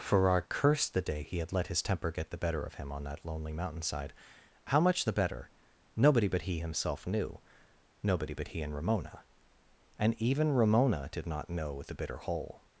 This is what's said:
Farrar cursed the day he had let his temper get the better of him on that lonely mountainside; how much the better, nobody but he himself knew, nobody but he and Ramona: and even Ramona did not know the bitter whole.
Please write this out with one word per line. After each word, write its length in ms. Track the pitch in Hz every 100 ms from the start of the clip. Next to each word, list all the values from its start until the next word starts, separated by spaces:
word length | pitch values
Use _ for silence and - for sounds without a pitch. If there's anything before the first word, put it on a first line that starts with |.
Farrar 400 | - 101 95 90
cursed 520 | - - 143 147 -
the 80 | 92
day 220 | - 76
he 140 | 73 87
had 160 | 82
let 140 | 95 87
his 140 | 92
temper 300 | - 92 85
get 200 | 80 80
the 60 | 82
better 260 | 85 80
of 100 | 67
him 160 | - 71
on 120 | 71
that 180 | 71 73
lonely 300 | 82 78 78
mountainside; 600 | 78 87 80 78 76 69 - - - - _ -
how 120 | 143
much 260 | 180 180
the 80 | -
better, 360 | 104 90 60 - _ _ _ _
nobody 320 | - 139 131 101
but 160 | 87
he 160 | 90 85
himself 480 | 82 78 82 71 -
knew, 320 | 107 87 - - - _ _ _ _
nobody 300 | 107 87 78
but 160 | 76 73
he 120 | 85
and 140 | 76
Ramona: 480 | 73 85 107 - - _ _ _ _ _ _ _ -
and 180 | 110
even 360 | - 117 135 156
Ramona 580 | 135 110 113 135 80 69
did 160 | - 80
not 220 | 76 -
know 320 | 85 76 69
the 120 | 67
bitter 220 | 78 76 62
whole. 440 | - 85 71 - _ _